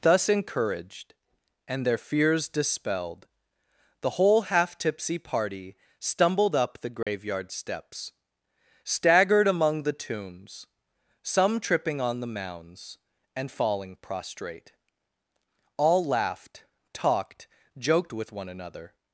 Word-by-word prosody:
Thus 175 +4 +5
encouraged, 110 - -2 0.5
and 130 0 -4
their 120 -2 +3
fears 155 +3 +1
dispelled, 95 - -3 0.7
the - - -1
whole 205 +5 +5
half 175 -2 +2
tipsy 165 +1 -2
party 100 - -5 0.2
stumbled 185 +4 +3
up 125 - 0
the 120 - -6
graveyard 105 -5 -5
steps, - - -8 0.7
staggered 195 +5 +6
among 155 -5 +2
the 150 - +1
tombs, 100 -8 -10 0.6
some 200 +5 +2
tripping 160 -7 0
on 120 -1 -2
the 120 - -5
mounds 90 -5 -10 0.4
and 130 0 -5
falling 100 -7 -3
prostrate. - - -10 1.0
All 170 +5 +4
laughed, 140 - -3 0.3
talked, - - -1 0.3
joked 160 +3 +1
with 110 0 -7
one 100 -2 -9
another. 90 -2 -13
135 Hz, 110 wpm, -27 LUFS, -, 1.0 s, staggered